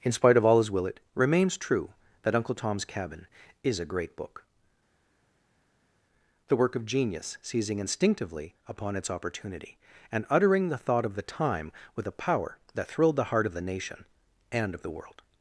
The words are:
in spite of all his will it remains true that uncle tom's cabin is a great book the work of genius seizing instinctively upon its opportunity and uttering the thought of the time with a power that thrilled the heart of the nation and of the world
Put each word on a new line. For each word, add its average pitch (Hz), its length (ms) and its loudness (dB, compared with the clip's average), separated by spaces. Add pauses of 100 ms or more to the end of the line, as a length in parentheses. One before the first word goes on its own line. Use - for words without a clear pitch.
in 123 80 0
spite 123 260 6
of 110 60 6
all 113 140 8
his 107 140 4
will 95 160 0
it - 120 -8 (140)
remains 165 440 2
true - 340 -2 (320)
that 110 120 2
uncle 117 200 0
tom's 104 300 -4
cabin 85 420 -10 (360)
is 117 160 0
a 85 60 -4
great 82 300 -6
book - 280 -12 (2000)
the 139 80 4
work 123 180 2
of 120 100 -4
genius 110 580 -2
seizing 107 360 -2
instinctively 95 760 -2 (120)
upon 104 280 -6
its 95 160 -6
opportunity 87 680 -8 (360)
and 110 180 -2
uttering 190 380 4
the 143 80 -2
thought 120 280 0
of 104 100 -4
the 101 80 -4
time 95 500 -4 (220)
with 104 120 -6
a 95 60 -6
power - 460 -2 (160)
that 98 140 -4
thrilled 156 280 2
the 123 80 0
heart 110 220 2
of 90 80 -4
the 87 60 -6
nation 92 440 -8 (480)
and 110 200 -2
of 82 100 -10
the 87 80 -6
world - 320 -14 (180)